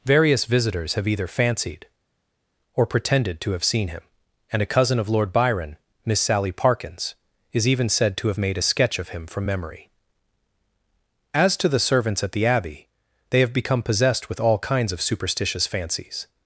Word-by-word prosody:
Various 140 0 +5
visitors 110 -9 0
have 105 -2 -3
either 105 -4 -1
fancied, 120 +3 -1 0.9
or - - +3
pretended 110 - 0
to 100 - -3
have 90 -3 -4
seen 110 -5 +2
him, 85 0 -11 0.5
and 110 - 0
a 105 - -2
cousin 130 -1 +3
of 110 -2 -2
Lord 110 -3 0
Byron, 95 -11 +1 0.3
Miss 110 -3 +1
Sally 100 -2 +1
Parkins, - - -1 0.4
is 120 0 +1
even 130 -2 +2
said 100 -1 +2
to 115 - -2
have 105 0 -2
made 95 -2 -1
a 90 - -4
sketch - - +2
of - - -10
him 80 -2 -10
from 100 +4 -6
memory. 90 -5 -6 1.4
As 190 +6 +4
to 185 - +2
the 135 -3 +1
servants 115 -6 +2
at 100 -2 -4
the 110 +2 0
Abbey, 110 -12 -1 0.4
they 125 - +4
have 125 -1 +3
become 130 -1 0
possessed 115 +2 +1
with - - -7
all 115 -2 +4
kinds 120 -3 -1
of 90 - -8
superstitious - - 0
fancies. - - -5
110 Hz, 180 wpm, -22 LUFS, 95-125 Hz, 1.4 s, Various